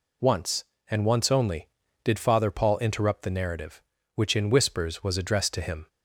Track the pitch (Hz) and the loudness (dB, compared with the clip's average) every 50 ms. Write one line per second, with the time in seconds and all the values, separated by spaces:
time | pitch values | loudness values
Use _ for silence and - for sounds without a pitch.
0 | _ _ _ _ 120 131 117 87 87 - - - - _ _ _ _ _ 110 110 | _ _ _ _ 2 2 2 2 -2 -6 -6 -6 -8 _ _ _ _ _ -2 0
1 | 104 107 117 120 - - 135 135 123 101 85 76 - _ _ _ _ _ _ _ | 2 2 2 2 2 2 2 2 2 0 -2 -6 -8 _ _ _ _ _ _ _
2 | _ - 113 - - 127 113 113 110 104 - - 113 107 104 - 117 110 - - | _ -2 -2 0 2 4 4 6 4 2 0 0 2 2 2 2 0 -2 0 0
3 | 104 104 101 _ - 98 92 92 92 90 85 80 80 82 - - _ _ _ _ | 0 0 0 _ -6 -4 -4 -2 -4 -4 -6 -8 -10 -12 -14 -20 _ _ _ _
4 | _ _ _ - 110 - - 110 104 104 120 139 - - - 95 85 82 82 - | _ _ _ -4 -2 0 0 -2 0 4 2 2 2 2 -4 -4 -4 -4 -6 -6
5 | - 98 87 95 90 - 110 101 - - - - 90 - 82 80 78 _ _ _ | -6 -4 -4 -4 -2 -2 -2 0 -2 -2 -6 -6 -6 -6 -8 -10 -12 _ _ _